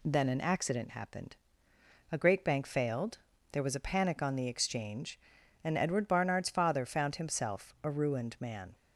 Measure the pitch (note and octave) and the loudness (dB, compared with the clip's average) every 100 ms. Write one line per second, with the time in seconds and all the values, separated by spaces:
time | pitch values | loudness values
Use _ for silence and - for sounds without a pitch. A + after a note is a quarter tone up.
0 | D#3 C#3+ C3 C3 D#3+ F#3 - A#2+ - A#2 | 2 2 2 0 0 0 0 -4 -4 -8
1 | G#2+ F#2 F2+ - _ _ _ _ - - | -10 -10 -14 -16 _ _ _ _ -20 -20
2 | - D#3+ F3 F#3+ - C#3 C3 C#3 A#2+ A2+ | -8 4 6 6 2 0 0 0 0 0
3 | G#3+ - _ _ _ C#3+ C#3 C3+ - F#3+ | -4 -6 _ _ _ -2 -2 -2 -2 2
4 | F#3+ D3+ C#3+ C3+ B2 A#2 - A#2+ G#2+ G#2+ | 2 2 -2 0 -2 -2 -2 -2 -4 -6
5 | D#3 - - - - _ E3 D#3 D#3 G3 | -8 -12 -20 -20 -20 _ -2 2 2 0
6 | G#3 F3+ F3+ F#3 F3+ - E3+ C#3+ B2 D#3 | 2 2 4 0 0 2 2 2 -2 -2
7 | C#3+ - D#3+ - A#2 G2 - - D3+ C#3+ | -2 -2 -4 -2 -2 -4 -10 -8 -4 0
8 | D3 C3+ A#2 - A#2+ G#2+ F#2 - _ | 0 0 -4 -6 -8 -8 -10 -16 _